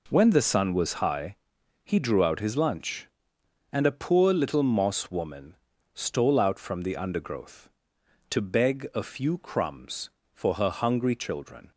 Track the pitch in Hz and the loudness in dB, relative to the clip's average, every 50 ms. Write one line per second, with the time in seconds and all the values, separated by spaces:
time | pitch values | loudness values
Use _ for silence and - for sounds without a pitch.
0 | _ - 131 165 220 233 190 147 - - - 101 98 95 90 90 85 80 - - | _ 2 4 6 6 8 6 6 4 4 2 2 2 2 2 0 0 0 -2 -2
1 | 98 82 73 73 73 90 101 _ _ _ _ _ _ _ _ _ _ - 208 202 | -2 0 0 -2 -6 -8 -12 _ _ _ _ _ _ _ _ _ _ -2 -2 0
2 | 135 120 110 95 87 82 80 - 104 107 110 139 160 151 95 80 - - - - | 2 2 4 4 4 2 2 0 -4 -4 0 0 0 0 -2 -4 -8 -10 -10 -10
3 | - _ _ _ _ _ _ _ _ _ _ _ _ _ - 139 143 143 139 _ | -14 _ _ _ _ _ _ _ _ _ _ _ _ _ -4 0 0 0 0 _
4 | - - 175 180 185 190 190 180 151 - - 147 139 131 113 104 98 101 - - | -2 2 4 4 6 4 4 2 0 0 0 0 2 2 4 4 2 2 0 -4
5 | - - 90 87 82 78 71 69 69 73 90 _ _ _ _ _ _ _ _ - | -8 -6 -6 -6 -6 -6 -10 -14 -18 -18 -20 _ _ _ _ _ _ _ _ -10
6 | - - - 131 120 135 143 127 101 98 98 - - - 98 90 87 92 92 73 | -10 -4 -2 0 2 2 4 4 2 2 0 -4 -8 -8 -6 -4 -4 -4 -4 -4
7 | 92 92 85 85 76 - 73 65 - - - - - _ _ _ _ _ _ _ | -6 -4 -4 -6 -6 -6 -10 -10 -10 -16 -20 -20 -20 _ _ _ _ _ _ _
8 | _ _ _ _ _ _ - 131 104 92 92 113 123 131 135 135 135 - - 113 | _ _ _ _ _ _ -4 -4 -4 0 2 2 2 2 0 -2 -10 -6 -6 -6
9 | 95 - - - 131 151 175 175 - - - 120 90 76 71 65 64 64 - - | -6 -6 -8 -4 -2 -2 -2 -4 -6 -4 -2 -2 -2 -2 -6 -12 -14 -14 -12 -12
10 | - - _ _ _ _ _ _ - 101 87 101 104 95 87 - 117 117 123 120 | -12 -14 _ _ _ _ _ _ -2 -2 0 2 0 -2 0 0 0 0 0 2
11 | 120 127 120 - - - 85 73 69 - 64 57 - - _ | 0 -2 -2 -2 -4 -6 -6 -6 -8 -12 -18 -20 -20 -20 _